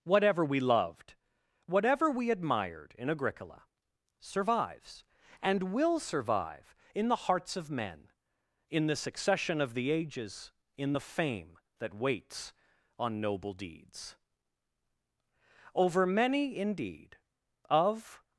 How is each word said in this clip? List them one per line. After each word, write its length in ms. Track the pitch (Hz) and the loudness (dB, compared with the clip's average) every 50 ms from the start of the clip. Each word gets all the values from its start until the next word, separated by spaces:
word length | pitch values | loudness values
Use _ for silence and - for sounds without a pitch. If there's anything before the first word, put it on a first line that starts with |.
| _ | _
Whatever 400 | 165 185 202 202 208 190 170 165 | 4 4 6 6 4 4 4 2
we 160 | 143 139 139 | 2 2 2
loved, 560 | 127 127 120 110 92 85 82 - - - - _ _ _ _ _ _ _ _ _ _ | 4 6 6 4 4 0 -6 -14 -20 -20 -20 _ _ _ _ _ _ _ _ _ _
whatever 420 | - 170 196 196 247 277 277 320 311 | 0 0 2 4 4 2 4 2 0
we 220 | 262 247 240 233 | 2 0 0 0
admired 640 | 226 185 175 151 123 107 98 87 85 78 76 - - | -2 0 0 0 0 0 0 -4 -6 -12 -16 -18 -12
in 100 | - 120 | -6 -2
Agricola, 560 | 139 160 147 139 110 - - 95 82 - - - _ _ _ _ _ _ _ _ _ _ _ | -2 -2 0 -2 -2 -2 -4 -14 -14 -14 -20 -20 _ _ _ _ _ _ _ _ _ _ _
survives, 840 | - - - 196 196 214 233 220 139 90 73 - _ - - - _ _ _ _ _ - - - - | -18 -4 -4 -2 0 2 2 0 0 -4 -6 -16 _ -20 -20 -20 _ _ _ _ _ -20 -14 -2 0
and 280 | 190 196 202 185 185 | 0 2 2 0 -2
will 280 | 190 254 311 339 339 311 | 0 2 2 2 2 0
survive 760 | - - - 147 117 123 110 98 87 80 76 71 - - - _ _ - _ | -2 -4 -4 -2 0 2 2 2 0 -4 -10 -14 -18 -20 -20 _ _ -8 _
in 120 | 196 214 | -2 0
the 220 | 240 240 - - - | 0 0 0 2 2
hearts 260 | 180 180 180 - - | 2 2 0 -4 -8
of 140 | 185 160 147 | -8 -6 -4
men, 400 | 151 123 110 95 82 73 - - _ _ _ _ _ _ _ _ _ _ _ _ | -4 -4 -4 -4 -6 -12 -20 -20 _ _ _ _ _ _ _ _ _ _ _ _
in 160 | 156 160 156 | 0 0 2
the 80 | 156 147 | 2 0
succession 680 | - - 135 - - - - 190 - - - 170 151 | -2 -4 -6 -8 -2 2 2 2 2 0 -2 0 0
of 140 | 143 120 117 | -2 -2 -2
the 160 | 123 123 135 | -2 0 0
ages, 600 | 156 165 160 151 - 127 113 98 - - - - _ _ _ _ _ | 0 0 -2 -4 -6 -8 -8 -8 -10 -14 -16 -18 _ _ _ _ _
in 180 | - 139 139 | -4 -2 0
the 100 | 143 143 | 0 -2
fame 560 | - - - - 170 147 120 95 82 82 85 - _ _ _ _ | -2 -4 -2 0 0 0 -2 -4 -8 -12 -20 -20 _ _ _ _
that 120 | 117 110 | -10 -8
waits 640 | 101 104 120 139 127 92 - _ - - - - _ _ _ _ _ _ _ _ _ - | -6 -2 -2 -2 -2 -2 -6 _ -14 -12 -12 -14 _ _ _ _ _ _ _ _ _ -4
on 220 | 120 117 110 107 | -4 -4 -2 0
noble 320 | 107 104 101 92 92 101 | 0 -2 -2 -2 -6 -8
deeds. 640 | 98 95 101 85 78 76 - _ - - - - - _ _ _ _ _ _ _ _ _ _ _ _ _ _ _ _ _ _ _ _ _ _ _ _ _ _ _ _ _ - - _ | -8 -8 -12 -12 -12 -16 -20 _ -18 -16 -16 -16 -18 _ _ _ _ _ _ _ _ _ _ _ _ _ _ _ _ _ _ _ _ _ _ _ _ _ _ _ _ _ -20 -4 _
Over 320 | - 185 180 156 185 185 | 2 2 4 4 4 4
many 500 | 180 190 214 240 254 269 285 285 269 233 | 4 4 4 4 4 2 0 0 -2 -2
indeed, 640 | - 196 208 208 160 123 95 80 76 - _ - _ _ _ _ _ _ _ _ _ _ | -4 -2 -2 -2 -2 -4 -6 -6 -12 -18 _ -20 _ _ _ _ _ _ _ _ _ _
of 560 | - 147 156 170 202 220 220 - - - - _ _ _ | 2 4 4 4 4 0 -2 -10 -16 -20 -20 _ _ _